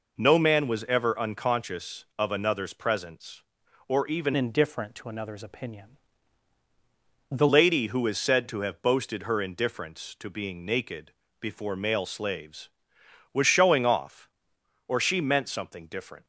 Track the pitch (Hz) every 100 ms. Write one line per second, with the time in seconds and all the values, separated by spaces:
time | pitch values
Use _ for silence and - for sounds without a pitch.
0 | _ - 120 165 156 151 143 110 104 123
1 | 117 104 110 101 123 120 - 87 - -
2 | - - 107 101 107 98 92 - 117 107
3 | 87 82 - - _ _ _ _ - 131
4 | 135 165 143 135 123 127 147 - 107 -
5 | 120 110 110 104 107 - 120 107 101 139
6 | _ _ _ _ _ _ _ _ _ _
7 | _ _ _ 127 147 147 175 160 107 127
8 | 117 101 - 127 117 110 101 90 123 131
9 | - 104 101 110 95 87 117 - 80 78
10 | - - 104 98 101 87 87 123 - 82
11 | 76 _ _ _ 110 - 104 95 104 110
12 | 90 - 104 87 78 - - _ _ _
13 | - - _ 135 135 - 185 143 120 101
14 | 69 - - _ _ _ _ _ - 123
15 | - 180 139 139 123 - 95 90 80 95
16 | - 76